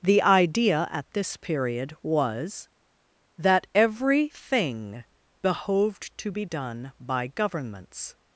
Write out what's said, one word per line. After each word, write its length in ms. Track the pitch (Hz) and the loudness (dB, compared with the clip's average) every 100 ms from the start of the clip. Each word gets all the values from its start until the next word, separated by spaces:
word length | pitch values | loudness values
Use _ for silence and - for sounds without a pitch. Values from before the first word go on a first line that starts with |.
The 180 | 175 202 | 6 4
idea 640 | - 190 175 180 233 151 175 | 6 6 4 2 2 2 0
at 200 | 156 - | -6 -6
this 260 | 202 190 - | -6 -6 -10
period 580 | - 151 127 120 139 156 | -4 -2 -2 -2 -6 -8
was, 680 | 156 156 127 110 170 - - _ _ _ _ _ _ - | -2 0 0 -2 -8 -10 -18 _ _ _ _ _ _ 0
that 300 | 180 185 - | 4 4 4
every 540 | 196 226 220 269 277 302 | 2 2 2 2 2 0
thing 760 | - - 254 156 113 107 113 - _ _ _ | -6 -2 0 0 -4 -10 -12 -16 _ _ _
behoved 760 | 185 170 - 196 214 202 - - | -2 -2 0 0 0 -2 -16 -10
to 120 | 214 | -8
be 160 | 196 | -6
done 500 | 208 156 127 117 135 _ | -6 -6 -6 -8 -12 _
by 280 | 127 127 127 | -4 -2 -2
governments. 880 | - 208 160 123 101 90 - - _ _ | -2 -4 -2 -8 -12 -16 -14 -14 _ _